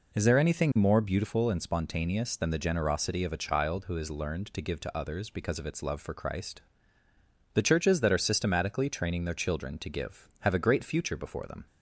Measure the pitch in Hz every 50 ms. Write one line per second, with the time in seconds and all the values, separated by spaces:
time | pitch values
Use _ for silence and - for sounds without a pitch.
0 | _ _ _ 104 101 117 123 135 151 170 165 - 165 151 131 113 98 98 104 113
1 | 110 98 92 101 107 - - 113 117 117 101 80 - - 85 85 82 - - 82
2 | 82 85 92 107 117 - - - 82 82 80 76 - 85 82 85 78 76 76 76
3 | - - 90 90 90 82 80 78 - - 78 73 76 78 85 98 95 - 87 82
4 | 78 78 76 73 76 76 80 87 101 - - - 78 - 107 - - - - 78
5 | 73 - 76 87 107 - _ 87 - - 80 82 71 73 - - 76 71 73 73
6 | - - - - - - - 85 - - - - _ _ _ _ _ _ _ _
7 | _ _ _ _ _ _ _ _ _ _ _ 110 104 - 156 175 - 196 190 160
8 | 117 104 92 87 - - 107 - - 104 90 87 87 101 - - 135 139 - -
9 | - 87 87 87 85 85 82 - - 95 85 73 - 65 73 76 - 78 73 73
10 | 64 52 - - - - _ _ - 104 90 90 - 113 131 147 - - - 165
11 | - - - 65 - - - 73 50 50 - - - _ _ _